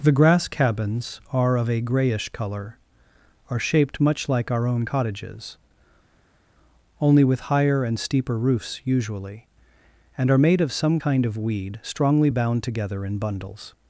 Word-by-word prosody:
The 150 Hz, -, +6 dB
grass 160 Hz, +5 st, +5 dB
cabins 115 Hz, -3 st, -2 dB
are 125 Hz, -2 st, +2 dB
of 120 Hz, -1 st, -1 dB
a 115 Hz, -1 st, 0 dB
grayish 120 Hz, -2 st, -1 dB
color, 105 Hz, +1 st, -8 dB, 0.7 s
are 120 Hz, -, -2 dB
shaped 145 Hz, +6 st, +1 dB
much 150 Hz, +1 st, +1 dB
like 125 Hz, -4 st, -1 dB
our 120 Hz, -1 st, -1 dB
own 120 Hz, -1 st, -1 dB
cottages, 115 Hz, -3 st, -6 dB, 1.4 s
only 145 Hz, -1 st, +6 dB
with 130 Hz, +1 st, -1 dB
higher 140 Hz, -1 st, +3 dB
and 115 Hz, -2 st, -3 dB
steeper 130 Hz, -4 st, -2 dB
roofs 125 Hz, -1 st, -1 dB
usually, 110 Hz, -5 st, -4 dB, 0.7 s
and 130 Hz, 0 st, +1 dB
are 135 Hz, -, +5 dB
made 165 Hz, +6 st, +5 dB
of 155 Hz, -6 st, 0 dB
some 155 Hz, +5 st, 0 dB
kind 140 Hz, -4 st, +1 dB
of 110 Hz, -2 st, -4 dB
weed 105 Hz, -1 st, -5 dB
strongly 150 Hz, 0 st, +2 dB
bound 120 Hz, -4 st, 0 dB
together 100 Hz, -4 st, -5 dB
in 100 Hz, +1 st, -5 dB
bundles. 100 Hz, -1 st, -8 dB
120 Hz, 150 wpm, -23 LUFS, 110-140 Hz, 1.4 s, The